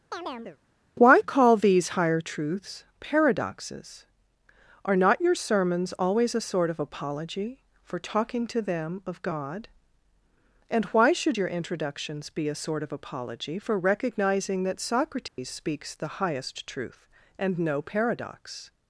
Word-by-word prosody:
Why 270 - +11
call 245 - +6
these 190 -5 +4
higher 165 -3 +2
truths 165 +3 -6 0.2
"paradoxes"? 305 +1 -1 0.8
Are 200 0 +2
not 185 - +5
your 350 0 +3
sermons 180 - 0
always 215 +6 +1
a 230 - +1
sort 180 -5 0
of 165 - -6
apology 165 - -7 0.2
for 180 - -7
talking 235 +5 -2
to 230 +2 -2
them 180 -2 -5
of 180 -1 -9
God? 175 +4 -6 1.0
And 225 -3 0
why 230 - +6
should 320 -8 0
your 190 -4 -1
Introductions 155 -3 -6
be 155 -3 -4
a 150 - -3
sort 155 -1 -4
of 150 -1 -8
apology 125 - -8
for 215 -1 -1
recognizing 195 -1 0
that 185 0 -3
Socrates 240 - -3
speaks 145 -3 -7
the 155 - -8
highest 140 -8 -4
truth - - -10 0.3
and 190 -2 -2
no 150 -4 -1
paradox? 230 - -5
185 Hz, 135 wpm, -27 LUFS, 160-225 Hz, 1.0 s, Why